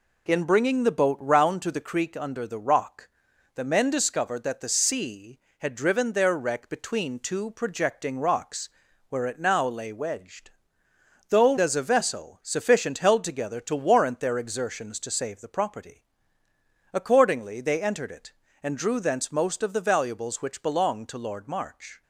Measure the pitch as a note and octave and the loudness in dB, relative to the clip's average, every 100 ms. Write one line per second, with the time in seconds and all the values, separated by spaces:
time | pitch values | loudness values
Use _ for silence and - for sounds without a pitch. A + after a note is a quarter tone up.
0 | _ _ - E3+ E3+ G3 B3+ C4 A#3 D#3 | _ _ 0 0 4 4 4 2 0 4
1 | C#3 C3+ C3+ D3 D#3 F#3 F3 D3 - E3+ | 2 2 4 6 6 2 -4 -6 -4 -4
2 | E3 D3 C#3+ B2+ A#2 A2 A2 D3 - - | -4 -6 -8 -6 -8 -6 2 2 2 -20
3 | - _ _ _ _ - C3 E3+ C4 C#4+ | -20 _ _ _ _ -8 0 2 2 0
4 | - E3 A#2 A#2+ C#3 B2+ B2 - - C4 | 0 -2 -2 -4 -4 -4 -2 0 0 0
5 | D3+ G2+ G#2 B2+ _ _ D3 A#2 D3+ G3 | -6 -10 -18 -20 _ _ -8 0 0 2
6 | A#3+ G3 F#3+ E3+ A#2+ A#2+ _ D3+ - A3+ | 0 2 2 2 -2 -4 _ -12 -4 -4
7 | D#3 B2 - F#3 A3 A3 A3+ E3+ D3+ - | -2 -6 -6 -6 -6 -6 -8 -2 -2 -2
8 | C#3+ C3 D#3+ C3+ - - - _ _ _ | -8 -2 0 0 -2 -12 -12 _ _ _
9 | _ C3+ B2 B2 F3+ F#3 B2+ A#2 A2+ G#2+ | _ -4 -4 -2 0 2 0 -4 -10 -6
10 | D#3 B2 F#2 - - _ _ _ _ _ | -6 -6 -10 -20 -20 _ _ _ _ _
11 | _ _ _ G3+ B3 C4 E3+ C#3+ C3+ A#3+ | _ _ _ 6 6 4 2 0 2 2
12 | - G2+ D#2 - - D3+ - A#3 D3+ C3 | 2 -6 -14 -18 -6 -4 4 4 4 2
13 | F#3 A3 F3 C3 G#2+ A#2 - D3 C#3+ A#3 | 4 4 0 -6 -6 -6 -4 -2 4 4
14 | C#3 B2 C3 A#2+ A#2 A#2 A#2+ - G#2+ G#2+ | 4 0 -2 -2 -4 -6 -6 -6 -12 -10
15 | - - A#2 G2+ A#2 - G#3 G#2+ F2+ - | -6 -6 -6 -8 -8 -4 -4 -6 -16 -20
16 | _ _ _ _ _ _ _ _ _ F#3+ | _ _ _ _ _ _ _ _ _ -6
17 | - B3+ A#3+ C3+ G2+ A2 C3 D#3 G#3 G3 | 4 6 6 2 -6 -6 -2 0 0 -4
18 | A#2 E2+ - _ _ _ C#3+ C#3+ F3 B3 | -8 -12 -18 _ _ _ -6 -2 0 0
19 | E3+ C3 - D3+ F3+ - G#3+ G#3 F#3+ F3+ | 0 -2 -2 0 0 -2 -4 -2 0 0
20 | B2+ A2 A#2 - C3+ - B2+ D3+ F3+ A2 | 0 -6 -8 -6 -8 -4 -2 0 0 -2
21 | A2 B2+ A#2 G2+ G#2+ F3+ G2+ _ - - | -8 -8 -8 -8 -8 -8 -8 _ -20 -20